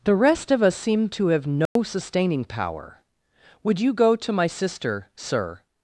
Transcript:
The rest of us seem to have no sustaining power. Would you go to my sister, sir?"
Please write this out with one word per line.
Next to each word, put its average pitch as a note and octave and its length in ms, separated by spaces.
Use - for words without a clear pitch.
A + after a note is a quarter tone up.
The G3+ 120
rest C#4 340
of B3+ 140
us F#3 120
seem G#3+ 360
to G3 180
have D#3 180
no D#3 380
sustaining F3+ 600
power. E2 580
Would G3 180
you B3+ 120
go A3+ 220
to A3+ 160
my F3 160
sister, A#2 680
sir?" F2+ 440